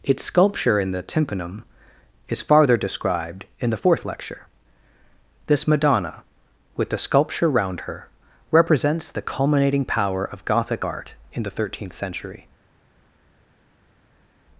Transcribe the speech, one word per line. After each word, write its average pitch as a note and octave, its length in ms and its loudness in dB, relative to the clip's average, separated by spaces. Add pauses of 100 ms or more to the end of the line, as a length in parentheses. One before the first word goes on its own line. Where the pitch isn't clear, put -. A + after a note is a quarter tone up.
Its - 200 0
sculpture D3+ 560 2
in F#2+ 140 0
the F#2 100 -4
tympanum G2+ 600 -4 (640)
is - 140 -2
farther D3 340 6
described F#2 720 -4 (140)
in A#2+ 100 -2
the A2+ 80 -2
Fourth F3 300 2
Lecture. - 420 -10 (1000)
This D3 200 2
Madonna, C#3+ 560 0 (540)
with A#2 100 -2
the G#2+ 100 -4
sculpture D#3 520 2
round F#2+ 320 0
her, E2+ 260 -12 (440)
represents D#3 580 2
the - 120 -6
culminating C#3 640 2
power G2 400 0
of - 220 -10
Gothic A2+ 400 0
art - 300 -8 (180)
in A#2 120 -4
the - 60 -4
thirteenth G2+ 440 -6
century. F#2+ 520 -10 (2250)